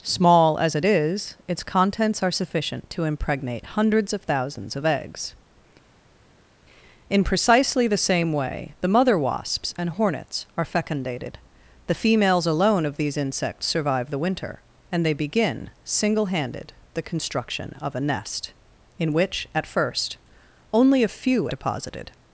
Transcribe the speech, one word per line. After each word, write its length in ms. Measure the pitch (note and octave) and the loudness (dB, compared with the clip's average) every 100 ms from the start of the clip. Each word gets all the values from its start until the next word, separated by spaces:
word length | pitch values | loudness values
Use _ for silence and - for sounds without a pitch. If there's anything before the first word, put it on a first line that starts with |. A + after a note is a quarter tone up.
Small 540 | - - F3 E3+ D#3+ D#3 | -6 2 6 8 6 4
as 180 | D#3+ | 0
it 80 | D3+ | 2
is, 520 | F#3 F#3+ D3+ G3+ - - - | 2 4 2 -2 -8 -14 -8
its 160 | E3+ | -8
contents 600 | - F#3 F#3+ G3 A3 G#3+ | -2 2 2 2 -2 0
are 80 | F#3 | -2
sufficient 580 | - F#3 E3 - B2+ - | -2 -2 -2 -4 -8 -10
to 140 | - | -4
impregnate 640 | D#3+ D3+ - C#3 C3 A#2+ - | -2 -2 -2 -2 -4 -6 -6
hundreds 380 | - A3 G#3+ G3+ | 0 2 2 0
of 80 | G3 | -6
thousands 540 | - C#3+ C3 - G2 | -2 -2 -2 -6 -10
of 100 | C#3 | -2
eggs. 500 | D#3 C#3 - - - - _ _ _ _ _ _ _ _ _ _ _ _ _ - - - _ | 0 0 -4 -12 -12 -14 _ _ _ _ _ _ _ _ _ _ _ _ _ -20 -20 -20 _
In 120 | G3+ | 2
precisely 640 | - F#3 - A#3+ C4+ C4 A#3+ | 2 2 4 4 4 2 2
the 100 | G3+ | 0
same 360 | - F3 E3+ | 2 2 2
way, 400 | D3 C3 - - - | 0 -2 -6 -12 -4
the 60 | F#3 | 2
mother 300 | G#3+ C4 F#3 | 4 6 4
wasps 560 | C3 - - - - - | 2 -2 -4 -6 -6 -6
and 140 | F3 | -6
hornets 560 | E3+ G#3+ C3 G#2+ - - - | 0 0 0 -8 -12 -8 -6
are 80 | |
fecundated. 720 | D#3+ F3 - D3 C3 B2 A#2+ - - - - - - | -2 -2 -2 -4 -4 -6 -10 -14 -20 -20 -20 -16 -4
The 80 | |
females 520 | E3+ A3+ A3 G3 F3+ E3 | 0 4 4 4 4 2
alone 400 | D#3 G#3 G3 D3+ | 2 4 4 0
of 100 | C#3 | -2
these 200 | D3 C#3+ | -2 0
insects 500 | C#3 - B2+ - - | -4 -2 -6 -4 -4
survive 420 | E3+ C#3+ C3 B2 | -2 0 -2 -2
the 100 | C#3 | -2
winter, 420 | E3+ F#3 - - _ _ _ | -2 -4 -8 -12 _ _ _
and 140 | E3+ | 0
they 100 | D#3+ | 0
begin, 540 | D3 D3 A3 G3+ A2+ G#2+ - | 0 0 0 0 -2 -10 -16
single 420 | - - G#3 G#3+ G3+ | -8 -2 0 0 0
handed, 460 | F3+ B2+ - - - - | -2 -4 -6 -14 -20 -10
the 80 | - | -10
construction 680 | - E3 - C3+ - - - - | -6 -6 -4 -6 -6 -8 -8 -8
of 140 | D3 | -6
a 60 | C3 | -4
nest, 520 | D3 B2+ - - - - _ _ _ - | -2 -4 -6 -10 -12 -16 _ _ _ -4
in 160 | E3 | 0
which, 340 | D3+ F#3+ - - | 2 0 -2 -4
at 140 | D#3 - | -4 -2
first, 500 | - C3 - - - _ - - _ _ | -2 -2 -2 -6 -10 _ -20 -20 _ _
only 300 | G#3+ C4 C4+ | 4 6 6
a 60 | A3 | 2
few 420 | - B3+ B3+ C#3 | 0 0 0 0
deposited. 640 | - - - - - - - _ | -4 -4 -4 -8 -12 -14 -18 _